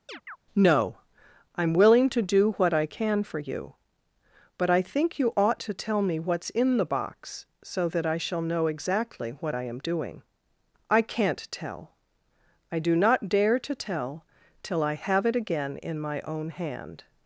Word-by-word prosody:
"No, 180 -8 +5 0.6
I'm 165 -2 0
willing 225 +7 +8
to 235 -2 0
do 200 +3 +4
what 180 -4 +2
I 155 0 +2
can 210 +3 -1
for 160 -7 -7
you. 150 - -8 0.8
But 180 0 +1
I 180 +1 +5
think 295 - -2
you 240 -4 +2
ought 210 +4 +3
to 210 - -5
tell 210 +4 -2
me 175 -5 0
what's 170 +1 -2
in 250 +2 +2
the - - +1
box, - - -6 0.2
so 180 -2 -2
that 165 -1 -2
I 160 +1 0
shall 165 +1 -3
know 165 0 -1
exactly 160 - -3
what 150 +3 -5
I 125 - -3
am 125 0 -7
doing." 165 +2 -5 0.7
"I 220 +1 +6
can't 225 - -2
tell; - - -10 0.7
I 165 - -2
do 165 +1 +2
not 215 +5 +4
dare 210 +6 +3
to 285 +2 -6
tell 160 - -6 0.4
till 165 -4 -1
I 150 - 0
have 195 +7 0
it 230 +1 +2
again 160 - -3
in 160 -2 -6
my 150 -1 -4
own 155 +1 -6
hand. 165 -2 -9
180 Hz, 175 wpm, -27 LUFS, 160-215 Hz, 0.8 s, willing